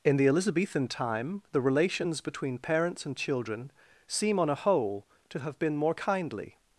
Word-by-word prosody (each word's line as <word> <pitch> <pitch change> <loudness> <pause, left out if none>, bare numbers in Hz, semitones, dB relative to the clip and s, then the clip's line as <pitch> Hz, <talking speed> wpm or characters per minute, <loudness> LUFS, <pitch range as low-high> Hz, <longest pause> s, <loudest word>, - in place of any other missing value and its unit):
In 145 -2 +5
the 135 0 +6
Elizabethan 170 - +2
time 130 - -3
the 145 - +2
relations 155 +3 +2
between 145 -4 -5
parents 165 +5 0
and 140 -3 -6
children 125 -1 -3 0.4
seem 210 -2 +2
on 165 -3 +3
a 145 - +2
whole 100 - +1 0.2
to - - -6
have 155 -3 -8
been 155 -2 0
more 155 +2 +2
kindly. 170 - -3
150 Hz, 170 wpm, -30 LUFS, 130-175 Hz, 0.4 s, the